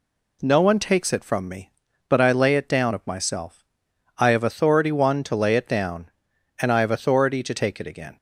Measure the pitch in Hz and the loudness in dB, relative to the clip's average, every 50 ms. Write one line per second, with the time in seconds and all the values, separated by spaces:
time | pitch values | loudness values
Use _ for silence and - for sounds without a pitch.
0 | _ _ _ _ _ _ _ _ - 135 139 156 180 196 214 202 - - 196 180 | _ _ _ _ _ _ _ _ 0 2 4 4 6 4 2 2 0 0 0 0
1 | - - - 101 - - 113 98 92 90 90 98 95 _ _ _ _ _ _ _ | 0 -2 -4 -4 -2 -4 -4 -4 -4 -8 -12 -14 -14 _ _ _ _ _ _ _
2 | _ _ 139 123 127 127 127 127 131 135 143 143 139 _ 147 131 127 117 110 95 | _ _ 2 4 4 4 4 4 2 2 2 0 -2 _ -2 0 0 -2 -4 -6
3 | _ - 92 95 - - 104 92 82 80 _ _ _ _ _ _ _ _ _ _ | _ -8 -8 -6 -6 -6 -6 -8 -10 -12 _ _ _ _ _ _ _ _ _ _
4 | _ _ _ - 123 120 117 113 117 113 - - 165 156 151 156 156 156 151 143 | _ _ _ 2 2 4 4 2 0 -2 -2 0 2 2 2 2 2 0 0 0
5 | 135 135 139 143 139 - 120 107 107 104 110 123 - - 127 107 98 90 85 85 | 0 0 0 -2 -4 -4 -2 0 0 2 0 0 0 -2 -2 -2 -2 -4 -6 -10
6 | 85 - _ _ _ _ _ _ _ _ _ - - 123 117 113 113 107 113 - | -14 -18 _ _ _ _ _ _ _ _ _ -4 -2 0 2 2 2 0 -2 -2
7 | - 143 131 131 135 131 139 131 123 - 120 - 120 104 - - 87 80 - 85 | 0 0 2 2 2 0 -2 -6 -6 -8 -6 -4 -4 -4 -4 -8 -14 -14 -14 -16
8 | 76 62 62 _ | -18 -18 -18 _